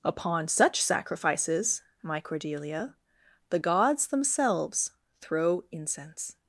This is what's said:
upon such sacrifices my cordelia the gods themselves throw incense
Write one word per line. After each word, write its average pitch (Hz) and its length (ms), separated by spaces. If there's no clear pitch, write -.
upon 165 440
such - 340
sacrifices - 1000
my 156 180
cordelia 151 760
the 175 80
gods 196 500
themselves 262 840
throw 170 520
incense 156 640